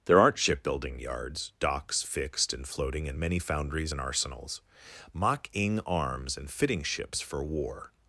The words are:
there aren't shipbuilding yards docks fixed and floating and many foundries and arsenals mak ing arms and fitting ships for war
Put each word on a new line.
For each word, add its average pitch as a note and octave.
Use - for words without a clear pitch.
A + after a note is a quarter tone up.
there F2+
aren't B2+
shipbuilding C2+
yards B1
docks C#2
fixed -
and C2
floating D2
and C#2
many E2+
foundries D#2
and C#2+
arsenals C2
mak A2
ing G#2
arms C2
and C#2+
fitting A2+
ships -
for C#2+
war D2